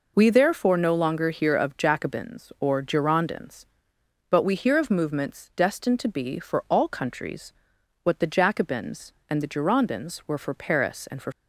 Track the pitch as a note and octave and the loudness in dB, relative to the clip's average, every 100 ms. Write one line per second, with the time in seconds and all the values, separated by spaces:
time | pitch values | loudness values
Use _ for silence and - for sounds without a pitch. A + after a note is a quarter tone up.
0 | _ - A3 A3+ D4 E4+ F#3+ F3+ E3+ E3+ | _ 4 6 8 4 2 2 2 2 2
1 | D#3+ D#3+ E3 D#3+ D3+ D3 C#3 - D#3 D3+ | 0 0 -2 0 0 2 -2 0 0 0
2 | D3 A#2 - - - - C#3 C3+ C#3 D3+ | -2 -6 -10 -16 -20 -4 -2 -2 -2 0
3 | D3 D#3+ E3 - - - - _ _ _ | 2 0 0 -6 -14 -20 -20 _ _ _
4 | _ _ _ F3+ F#3+ F#3+ B3 D4 D4 F#3 | _ _ _ 2 2 0 2 2 2 0
5 | D#3 D3 C#3 - - - F#3 - B3 B3 | 0 -2 -4 -8 -16 0 0 0 -2 0
6 | A#3+ D3 B2 E3 - D3 - F#3 D#4+ - | -2 -4 -6 -8 -4 -4 2 2 2 -2
7 | B2+ - E2 - - _ _ _ _ _ | -6 -6 -10 -10 -16 _ _ _ _ _
8 | - D#3+ D#3+ F#3 F3+ A3 F#3 B2 F#2+ - | -4 0 0 2 2 2 -4 -4 -6 -12
9 | - _ _ D3+ D3 D3 D#3 B3+ A#3 G2+ | -16 _ _ -4 -2 -2 0 2 0 -4
10 | D#3 - - D3 - C#3 - D#3 G2+ - | -10 -14 -8 -6 -6 -8 -2 0 0 -4
11 | - B2+ - - | -14 -10 -12 -12